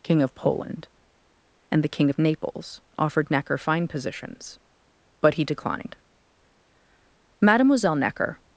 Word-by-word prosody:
King 165 Hz, -3 st, +3 dB
of 130 Hz, -1 st, -1 dB
Poland, -, -, -4 dB, 0.8 s
and 155 Hz, -1 st, +3 dB
the 150 Hz, -, -1 dB
King 145 Hz, -2 st, +1 dB
of 140 Hz, +1 st, -2 dB
Naples, 155 Hz, -1 st, -2 dB, 0.2 s
offered 155 Hz, 0 st, 0 dB
Necker 140 Hz, -1 st, 0 dB
fine 160 Hz, +2 st, -1 dB
positions, 145 Hz, -5 st, -10 dB, 0.6 s
but 155 Hz, 0 st, +5 dB
he 155 Hz, -, -1 dB
declined. 150 Hz, 0 st, -6 dB, 1.4 s
Mademoiselle 215 Hz, -, +5 dB
Necker 135 Hz, -, -2 dB
155 Hz, 120 wpm, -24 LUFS, 150-170 Hz, 1.4 s, but